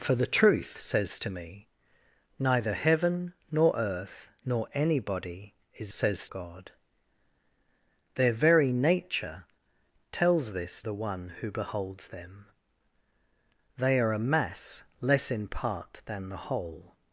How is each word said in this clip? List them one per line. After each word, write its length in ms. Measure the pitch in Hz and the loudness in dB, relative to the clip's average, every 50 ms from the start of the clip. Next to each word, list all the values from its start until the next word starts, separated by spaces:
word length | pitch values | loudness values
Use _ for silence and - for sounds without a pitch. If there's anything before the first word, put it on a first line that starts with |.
For 140 | - - 131 | 2 2 2
the 100 | 117 123 | 2 2
truth 560 | - - - - 214 160 92 - - - - | 0 4 6 6 6 6 4 -2 -8 -12 -10
says 380 | - - - 110 101 90 - - | -6 0 0 0 0 -2 -6 -6
to 100 | - 107 | -6 -6
me, 400 | 95 90 85 82 90 101 - _ _ _ _ _ _ _ _ _ _ _ _ _ _ - | -6 -8 -10 -12 -16 -18 -20 _ _ _ _ _ _ _ _ _ _ _ _ _ _ -2
"Neither 340 | 135 131 127 123 107 110 98 | 2 2 2 2 2 0 -2
heaven 640 | - - 156 160 156 175 175 175 175 180 175 - _ _ _ | 2 4 4 4 4 2 0 0 -2 -6 -8 -12 _ _ _
nor 260 | 151 156 160 160 - | 2 4 4 4 4
earth 520 | 113 113 104 92 90 95 - - - - - _ _ _ | 2 0 -2 -2 -4 -6 -10 -14 -20 -20 -20 _ _ _
nor 240 | 127 123 113 110 - - | -2 -2 -2 -2 -2 -2
anybody 800 | 139 151 165 160 135 104 - 98 92 90 90 87 92 101 104 _ _ _ _ _ | -2 0 2 2 0 0 -2 -4 -4 -4 -8 -10 -10 -14 -16 _ _ _ _ _
is 180 | - 107 98 | -10 -10 -6
says 380 | - - - 107 101 - - | -2 0 0 0 0 -2 -6
God." 420 | - - 95 87 85 85 90 92 - _ _ _ _ _ _ _ _ _ _ _ _ _ _ _ _ _ _ _ _ _ _ _ _ _ _ _ _ _ | -10 -10 -10 -10 -10 -14 -16 -18 -20 _ _ _ _ _ _ _ _ _ _ _ _ _ _ _ _ _ _ _ _ _ _ _ _ _ _ _ _ _
Their 180 | - 131 123 113 | 2 2 2 4
very 400 | 113 147 160 170 160 143 127 123 | 4 4 6 6 6 6 4 2
nature 720 | 123 131 156 185 180 - - - - - 80 78 92 - _ _ _ _ _ _ _ _ _ _ _ _ _ | 2 4 4 2 2 0 -4 -6 -6 -6 -6 -10 -12 -18 _ _ _ _ _ _ _ _ _ _ _ _ _
tells 400 | - - 175 175 175 165 131 110 | -2 2 4 4 4 4 0 -2
this 300 | 98 90 87 90 - - | -4 -6 -6 -6 -8 -8
the 100 | - 110 | -6 -6
one 380 | 104 101 110 104 95 92 90 90 - - | -6 -4 -4 -4 -4 -6 -8 -10 -10 -8
who 100 | - 107 | -8 -6
beholds 580 | 98 113 101 - - 104 95 95 95 95 - - | -4 -4 -6 -2 -2 -4 -4 -4 -6 -10 -12 -12
them. 400 | - 90 87 87 95 101 101 _ _ _ _ _ _ _ _ _ _ _ _ _ _ _ _ _ _ _ _ _ _ _ _ _ _ - | -10 -12 -12 -14 -18 -20 -20 _ _ _ _ _ _ _ _ _ _ _ _ _ _ _ _ _ _ _ _ _ _ _ _ _ _ 0
"They 200 | 127 131 135 127 | 2 2 4 4
are 140 | 120 110 | 4 2
a 60 | 110 107 | 2 0
mass, 640 | 113 131 156 160 123 82 - - - - - - - _ _ _ | 2 2 2 2 2 0 -6 -10 -10 -10 -12 -12 -16 _ _ _
less 300 | 123 127 143 131 - - | 2 4 4 4 4 -2
in 180 | 123 107 107 98 | -2 -4 -4 -4
part 540 | - - - 117 101 87 85 _ - - _ | -4 -2 -2 -2 -2 -2 -6 _ -18 -18 _
than 240 | - 107 98 95 95 | -8 -8 -6 -6 -8
the 80 | 98 | -8
whole." 640 | 92 - - 135 113 87 82 80 78 90 90 _ _ _ _ | -10 -6 -4 -4 -4 -4 -6 -10 -12 -16 -20 _ _ _ _